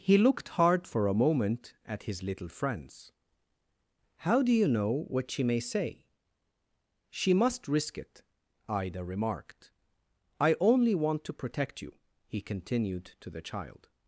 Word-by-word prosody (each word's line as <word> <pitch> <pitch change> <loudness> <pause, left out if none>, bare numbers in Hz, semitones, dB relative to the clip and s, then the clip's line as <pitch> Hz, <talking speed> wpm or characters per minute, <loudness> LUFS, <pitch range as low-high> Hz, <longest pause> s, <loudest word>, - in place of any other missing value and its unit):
He 195 +1 +7
looked 250 +7 +4
hard 175 +1 +4
for 110 -3 0
a 100 - +2
moment 120 -1 +1
at 105 -2 -8
his 100 -3 -6
little 95 -2 -6
friends. 80 - -6 1.0
"How 245 +5 +3
do 245 -2 +3
you 225 -4 +5
know 115 +5 +1
what 130 0 -3
she 135 - -2
may 120 -1 +2
say?" 120 +1 -4 1.0
"She 185 - +2
must 245 +4 +2
risk 150 +1 -1
it," - - -15 0.5
Ida 95 -3 -3
remarked. 95 +1 -6 0.7
"I 155 +2 +5
only 235 +1 +6
want 155 -2 0
to - - -6
protect - - -5
you," - - -12 0.3
he 105 - -5
continued 95 -2 -4
to - - -13
the - - -10
child. - - -10
120 Hz, 150 wpm, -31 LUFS, -, 1.0 s, He